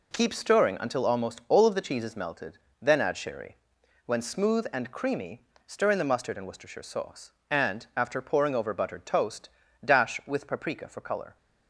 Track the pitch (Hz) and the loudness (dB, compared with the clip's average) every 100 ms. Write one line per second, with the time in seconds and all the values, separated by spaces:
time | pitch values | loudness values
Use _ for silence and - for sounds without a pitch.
0 | _ - 233 - - 226 120 95 117 135 | _ 0 0 0 4 4 4 0 -4 0
1 | 110 120 117 - _ 175 226 190 - 131 | 2 2 -2 -6 _ 6 6 2 -4 -4
2 | 110 104 85 85 82 - _ _ 123 151 | -4 -6 -8 -8 -14 -14 _ _ 4 4
3 | 98 85 - 69 50 _ _ _ _ _ | 4 -2 -8 -10 -14 _ _ _ _ _
4 | - 120 117 - 214 226 220 131 117 - | -2 -2 -2 -2 0 0 -2 -6 -8 -4
5 | 262 185 87 104 _ _ _ - 202 196 | -4 -4 -6 -14 _ _ _ 0 2 2
6 | 143 123 - 101 92 - - - - - | 2 0 -2 -8 -10 -14 -16 -16 -8 -8
7 | - - - _ _ 147 120 101 - - | -8 -14 -20 _ _ 0 0 -2 -6 -4
8 | 120 131 - 147 147 127 107 101 95 90 | -2 -4 0 0 2 0 -2 -2 -4 -4
9 | - 175 110 - - _ _ _ 127 139 | -2 0 0 -6 -18 _ _ _ 4 4
10 | 113 - - 139 - 123 - 113 - - | 4 -4 -6 -6 -4 -6 -6 -8 -12 -14
11 | - 101 - _ _ _ | -8 -8 -8 _ _ _